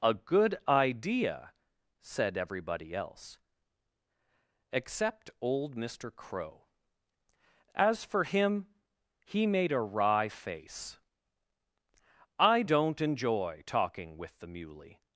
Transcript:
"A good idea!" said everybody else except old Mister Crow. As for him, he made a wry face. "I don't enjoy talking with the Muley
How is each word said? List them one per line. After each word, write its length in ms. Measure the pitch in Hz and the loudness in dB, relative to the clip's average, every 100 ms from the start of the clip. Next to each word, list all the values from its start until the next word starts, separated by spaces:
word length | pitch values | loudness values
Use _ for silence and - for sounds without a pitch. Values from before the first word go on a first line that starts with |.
"A 120 | 113 | 2
good 420 | 107 - 185 214 185 - | 0 2 4 4 0 2
idea!" 840 | 139 135 120 156 247 127 69 - _ _ _ _ _ | 4 4 0 -4 -2 -2 -4 -12 _ _ _ _ _
said 360 | - - 104 | -10 -2 -2
everybody 600 | 92 90 95 85 85 80 | -2 -4 -6 -6 -6 -4
else 420 | 90 87 - - - _ _ _ _ _ _ _ _ _ _ _ _ _ | -6 -6 -12 -20 -20 _ _ _ _ _ _ _ _ _ _ _ _ _
except 560 | 127 - - 220 220 - _ | -4 -4 -2 -2 -2 -20 _
old 340 | 123 135 147 | -2 -2 -4
Mister 340 | 123 117 - 120 | -6 -8 -8 -14
Crow. 560 | - - 95 80 - _ _ _ _ _ _ _ _ _ _ _ | -14 -10 -8 -8 -12 _ _ _ _ _ _ _ _ _ _ _
As 280 | - 208 226 | 0 2 2
for 200 | - 202 | -2 -2
him, 440 | 165 202 202 208 190 _ _ _ _ _ _ | 0 2 2 0 -6 _ _ _ _ _ _
he 180 | 202 | 0
made 260 | 214 190 175 | 2 2 2
a 80 | 135 | 0
wry 480 | 107 107 104 107 107 | 0 2 4 4 2
face. 720 | - 104 82 80 - - - _ _ _ _ _ _ _ _ _ _ _ _ - - | -6 -10 -10 -12 -14 -14 -16 _ _ _ _ _ _ _ _ _ _ _ _ -20 4
"I 240 | 196 233 | 6 6
don't 400 | 196 151 156 151 | 4 4 4 2
enjoy 640 | 156 143 123 110 87 78 | 0 2 2 0 0 -6
talking 520 | - 120 90 - 82 78 | -2 0 0 -4 -12 -10
with 240 | 82 _ | -12 _
the 80 | 85 | -12
Muley 540 | 87 80 76 80 - _ | -10 -10 -14 -18 -20 _